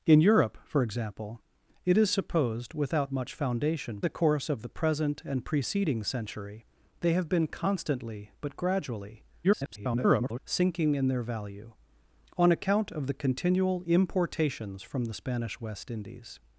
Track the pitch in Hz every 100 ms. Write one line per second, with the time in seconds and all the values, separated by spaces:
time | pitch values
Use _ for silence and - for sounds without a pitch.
0 | - 156 175 220 113 - - 139 117 110
1 | 107 - 107 117 _ _ _ _ - 185
2 | 214 - - 170 123 113 120 156 143 156
3 | 135 131 123 - 131 120 147 160 - 101
4 | 170 - 160 147 - 127 113 - 160 151
5 | 151 147 - 135 - 147 127 202 185 113
6 | 104 123 107 110 101 107 _ _ _ _
7 | 175 170 165 180 160 - 196 196 - 131
8 | 117 107 104 _ 143 - 180 190 151 110
9 | 101 110 - - 180 208 - - 104 120
10 | 214 120 120 120 - - 185 170 151 143
11 | 131 127 117 113 104 101 110 - _ _
12 | _ _ _ - 175 170 - 202 208 160
13 | 135 135 131 127 180 185 185 185 170 170
14 | 190 185 175 - 151 - 104 95 - 131
15 | 117 - - 123 117 - 113 104 - 113
16 | 104 98 110 - _